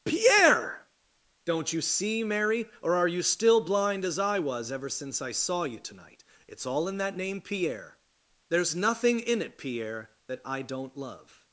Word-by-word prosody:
"Pierre!" 415 +6 +6 0.6
"Don't 165 -2 -1
you 165 - -2
see, 200 +8 0
Mary, 215 +1 0
or 170 - +1
are 180 0 +3
you 175 0 -2
still 230 +5 +5
blind 200 -1 0
as 180 -2 -2
I 200 +1 +1
was 125 -5 -4
ever 135 +1 -6
since 135 0 -4
I 130 - -6
saw 175 - 0
you 120 -8 -7
tonight? - - -16 0.2
It's - - -10
all 145 +7 -2
in 195 0 -5
that 195 -1 -4
name 190 +1 -5
Pierre." 345 - -5 0.5
"There's 170 -1 +1
nothing 230 +5 +2
in 235 0 -1
it, - - -8
Pierre, 110 -4 -8 0.2
that 130 - -9
I 135 0 -6
don't 130 0 -10
love." 135 -2 -14
180 Hz, 175 wpm, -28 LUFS, 135-210 Hz, 0.6 s, Pierre